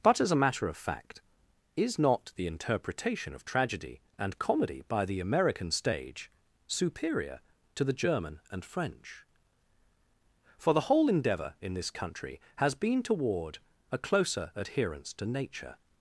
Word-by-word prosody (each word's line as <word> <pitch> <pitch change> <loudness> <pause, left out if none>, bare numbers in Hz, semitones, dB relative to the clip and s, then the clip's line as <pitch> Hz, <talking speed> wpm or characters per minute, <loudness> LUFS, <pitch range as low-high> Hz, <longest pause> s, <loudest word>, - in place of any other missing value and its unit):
But 230 +3 +8
as - - +4
a - - +6
matter 135 -2 +4
of - - -6
fact, - - -7 0.5
is 230 -3 +1
not 135 -5 +4
the 90 - -3
interpretation 80 -1 -3
of - - -15
tragedy 110 - -1 0.2
and - - -4
comedy 65 0 +1
by 105 -3 +2
the 95 0 -3
American 95 - +2
stage 75 - -1 0.4
superior 165 -2 -1 0.3
to 140 - +1
the 135 - +2
German 80 - 0
and 90 -3 -8
French? - - -7 1.3
for 160 - +5
the 155 - +5
whole 295 - +6
endeavour 170 - +2
in 95 -2 -6
this 90 - -3
country 65 - -8 0.2
has 140 -1 +3
been 240 - +2
toward 125 - -1 0.3
a - - 0
closer - - +2
adherence 70 -2 -3
to 100 - -7
nature. 130 +3 -5
130 Hz, 145 wpm, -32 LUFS, -, 1.3 s, But